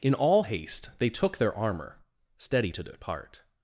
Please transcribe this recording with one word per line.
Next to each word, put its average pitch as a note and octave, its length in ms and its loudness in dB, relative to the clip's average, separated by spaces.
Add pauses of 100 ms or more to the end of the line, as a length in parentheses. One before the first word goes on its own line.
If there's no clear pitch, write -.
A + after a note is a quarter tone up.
In C3+ 140 4
all F3+ 280 4
haste - 580 -6
they B2 100 2
took F#3+ 300 0
their A2 160 2
armor, G2 480 -4 (340)
steady A#2 340 0
to E2+ 120 -8
depart. - 600 -10 (180)